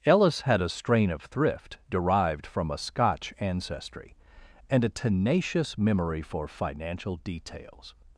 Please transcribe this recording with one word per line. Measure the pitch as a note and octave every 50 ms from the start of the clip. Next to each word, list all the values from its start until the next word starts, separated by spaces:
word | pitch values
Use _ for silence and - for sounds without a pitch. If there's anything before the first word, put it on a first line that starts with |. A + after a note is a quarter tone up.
| _
Ellis | - F3+ G#3 G#3 E3+ - -
had | - C3 A#2 F#2+ F2+
a | E2+
strain | - - - - A#2+ A2+ G#2+ F#2
of | E2 D2
thrift, | - - - B2 D3+ C#3 - - - - - - _ -
derived | - F#2 F2 F2+ F#2 G2+ F#2 E2 D#2 D2+ -
from | - - G2 E2+ D2+
a | C#2+
Scotch | - - - - - A#2+ G#2+ E2+ - - - - -
ancestry, | G#2 G2 F2+ F#2 - - - - - - - - - - - _ _ - - - - - - - - _
and | C3+ B2+ A#2
a | G#2+
tenacious | - - - A#2 G2+ F#2 F#2+ A#2 D#3+ F#3 E3 - - F3 D3+ - -
memory | - G#2 G#2+ G#2+ F#2 E2+ E2 D#2+ D#2+
for | D#2 - - D#2+ D2+
financial | D2+ - - G2+ D#2+ C#2+ D2 - A#2 - F2 - G#2 F#2
details. | E2 - G2 F2 E2 - - - - - - - - - - - _ - - -